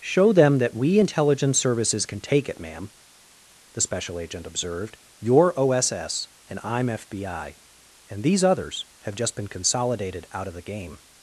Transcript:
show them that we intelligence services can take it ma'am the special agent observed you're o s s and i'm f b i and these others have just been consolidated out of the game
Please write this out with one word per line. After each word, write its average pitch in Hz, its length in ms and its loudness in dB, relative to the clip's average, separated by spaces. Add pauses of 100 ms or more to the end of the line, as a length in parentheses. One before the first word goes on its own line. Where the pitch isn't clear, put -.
show 208 300 4
them 147 240 8
that 123 160 0
we 147 260 4
intelligence 147 600 4
services 113 460 0
can 101 160 -8
take 139 260 0
it - 140 -8
ma'am 82 300 -12 (840)
the 107 60 -6
special 92 380 -4
agent 85 260 -10
observed 87 520 -8 (240)
you're 139 360 6
o 135 140 2
s 127 220 0
s 82 340 -8 (220)
and 98 160 -12
i'm 120 240 -2
f 110 200 -6
b 98 160 -8
i 80 300 -10 (540)
and 104 160 -8
these 185 180 4
others 107 420 0 (180)
have 101 120 -8
just 113 220 -4
been 101 100 -8
consolidated 98 880 -4
out 98 160 -8
of 85 60 -12
the 87 140 -12
game 98 300 -10 (240)